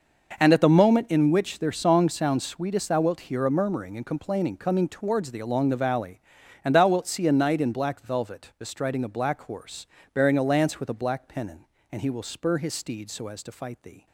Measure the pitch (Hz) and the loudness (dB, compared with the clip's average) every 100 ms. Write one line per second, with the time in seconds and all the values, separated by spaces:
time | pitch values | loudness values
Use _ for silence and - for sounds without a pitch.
0 | _ _ _ - 156 160 156 160 214 226 | _ _ _ 2 6 6 8 8 8 4
1 | 233 160 151 180 196 - 156 - 175 170 | 2 2 4 2 0 -6 -6 0 4 4
2 | 170 - 151 135 - - 180 202 - 160 | 4 0 -2 -2 -4 -8 -6 -6 -2 0
3 | 160 175 - 127 131 151 202 156 92 107 | 0 -2 -6 -2 0 0 0 -4 -8 -12
4 | 120 151 - 196 160 95 185 185 180 - | -8 -8 -4 -4 -2 -4 -2 0 -2 -4
5 | 202 226 147 117 113 123 139 127 131 123 | -4 -4 -4 -10 -4 0 0 0 0 -2
6 | 92 92 _ _ - - 139 156 190 180 | -4 -14 _ _ -20 -10 2 4 6 2
7 | - - 170 139 143 156 131 117 139 139 | -2 -2 2 2 2 0 -2 -2 -6 -6
8 | - 127 110 92 - _ 113 - 135 131 | -6 -6 -6 -12 -18 _ -16 -6 -4 -4
9 | 117 110 131 147 - 101 - - - _ | -6 -4 -4 -4 -10 -14 -14 -18 -20 _
10 | _ 135 139 139 135 147 156 - 135 113 | _ 2 4 4 2 2 0 -2 -8 -6
11 | 123 131 _ - 104 82 _ _ _ 117 | -4 -6 _ -10 -10 -12 _ _ _ -6
12 | 135 123 - - 165 170 151 - - 110 | -6 -6 -10 -6 -2 -2 -4 -8 -10 -10
13 | 104 - 107 104 - - 127 120 92 - | -12 -12 -12 -12 -16 -14 -14 -14 -20 -20
14 | _ | _